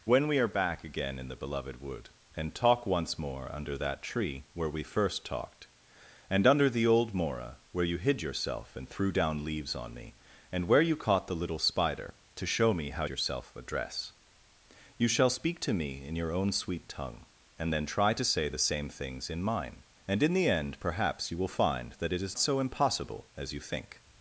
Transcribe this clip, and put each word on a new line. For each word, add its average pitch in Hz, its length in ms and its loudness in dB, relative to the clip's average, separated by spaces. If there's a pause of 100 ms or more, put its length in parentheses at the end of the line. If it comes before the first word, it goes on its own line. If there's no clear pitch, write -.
When 131 240 6
we 151 120 2
are 120 80 4
back 92 360 0
again 69 360 -4
in 65 80 -8
the 65 80 -8
beloved 67 440 -6
wood, 65 300 -10 (260)
and 78 200 -4
talk 120 320 4
once 87 320 0
more 67 340 -6
under 71 240 -4
that 69 240 -4
tree 69 440 -4 (100)
where 80 140 -2
we 78 120 -4
first - 420 0
talked, - 440 -8 (600)
and 98 200 6
under 143 240 6
the 117 160 2
old 113 260 6
mora, 65 440 -2 (140)
where 87 140 2
you 85 140 0
hid 117 240 0
yourself 64 520 -4
and 65 140 -10
threw 98 220 0
down 78 320 2
leaves 76 320 -4
on 58 180 -8
me, 57 220 -14 (360)
and 90 160 -2
where 123 140 8
you 165 160 2
caught 98 300 2
the 90 80 -2
little 82 240 -2
spider - 560 0 (200)
to 92 120 -4
show 113 260 4
me 76 160 -2
how 76 200 -4
yourself 64 460 -6
a 64 80 -12
dress, - 500 -6 (880)
you 120 80 4
shall 123 240 6
speak 170 300 -2
to 131 120 0
me 69 320 -2
in 78 100 -4
your 82 160 0
own 95 200 2
sweet 90 360 -4
tongue, 60 380 -8 (320)
and 82 160 0
then 76 140 0
try 104 260 4
to 123 120 -2
say 78 220 0
the 71 120 -4
same 73 280 0
things 65 440 -8
in 82 100 -2
mine... 95 400 -4 (260)
And 101 140 2
in 160 140 4
the 185 120 4
end, 76 320 0
perhaps, 87 520 -2
you 82 60 -4
will 92 100 0
find 67 460 0
that 85 200 -2
it 87 80 -2
is 95 160 -6
so 139 220 0
impossible - 760 -2
as 71 160 -6
you 71 80 -6
think." - 400 -10 (200)